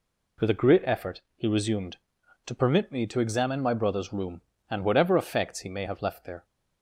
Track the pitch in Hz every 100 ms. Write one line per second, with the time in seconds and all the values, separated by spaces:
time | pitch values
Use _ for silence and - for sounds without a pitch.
0 | _ _ _ _ 110 101 123 185 - 113
1 | 92 - _ _ 113 107 104 104 90 -
2 | _ _ _ _ - 120 127 165 220 135
3 | 110 127 113 110 127 139 127 117 107 98
4 | 92 101 92 85 _ _ _ 107 98 113
5 | 180 180 - 120 92 - 98 95 98 98
6 | 98 - - 85 _ _ _ _